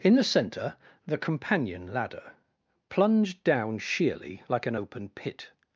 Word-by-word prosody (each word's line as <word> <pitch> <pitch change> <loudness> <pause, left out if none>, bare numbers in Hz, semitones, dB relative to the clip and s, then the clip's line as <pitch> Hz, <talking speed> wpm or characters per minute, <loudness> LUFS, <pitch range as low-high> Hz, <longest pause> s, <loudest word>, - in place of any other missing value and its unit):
In 195 +5 +9
the 265 - +6
centre - - +1 0.3
the 155 -3 -2
companion 125 - -1
ladder - - -5 0.6
plunged 200 -1 +3
down 110 -10 +2
sheerly 95 -1 -1
like 125 -1 0
an 120 -3 -1
open 100 -1 -7
pit. 100 - -10
135 Hz, 135 wpm, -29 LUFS, -, 0.6 s, In